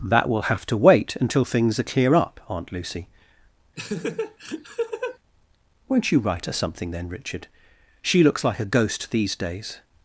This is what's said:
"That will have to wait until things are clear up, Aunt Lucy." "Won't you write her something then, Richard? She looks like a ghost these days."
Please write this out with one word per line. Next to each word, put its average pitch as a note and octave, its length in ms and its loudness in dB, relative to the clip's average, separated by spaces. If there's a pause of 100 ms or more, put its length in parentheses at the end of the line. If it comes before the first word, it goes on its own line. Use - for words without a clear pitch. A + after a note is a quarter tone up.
"That A2+ 240 2
will A2 160 0
have - 240 -2
to A2+ 100 0
wait B2 400 6
until B2 280 2
things A2+ 340 2
are A#2+ 40 -2
clear C3 320 2
up, - 320 0
Aunt E2 240 -8
Lucy." F2 360 -8 (2750)
"Won't B3+ 240 0
you D3+ 80 4
write F#2+ 260 -2
her - 60 -6
something F2 380 -6
then, F2 180 -8
Richard? - 400 -10 (540)
She F3 220 4
looks C#3+ 200 2
like A#2 160 -2
a A2 60 -2
ghost G#2+ 460 0
these G#2+ 240 -2
days." F#2+ 440 -8 (240)